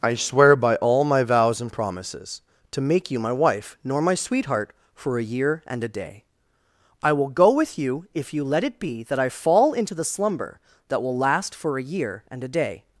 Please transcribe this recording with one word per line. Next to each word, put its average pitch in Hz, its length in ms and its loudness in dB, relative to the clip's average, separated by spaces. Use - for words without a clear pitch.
"I 117 120 2
swear 143 400 6
by 117 220 2
all 123 260 2
my 139 200 2
vows 117 380 2
and 117 100 -8
promises - 720 -8
to 139 100 -4
make 156 300 0
you 127 80 -2
my 113 120 -2
wife 127 520 0
nor 135 180 -2
my 180 140 2
sweetheart 135 580 -4
for 127 220 -4
a 117 60 -2
year 131 440 -2
and 120 160 -6
a 117 40 -6
day." 101 380 -12
"I 151 100 2
will 139 160 0
go 180 220 6
with 302 260 0
you 143 360 -4
if 151 200 -6
you 151 100 -2
let 143 200 0
it 269 160 -6
be 117 240 -6
that 131 160 -2
I 131 100 0
fall 214 440 4
into 214 200 -4
the 165 120 -6
slumber 190 540 -4
that 120 160 -2
will 127 140 -2
last 139 360 0
for 143 240 -6
a 131 60 -6
year 127 460 -6
and 127 140 -10
a 131 40 -10
day." 131 360 -4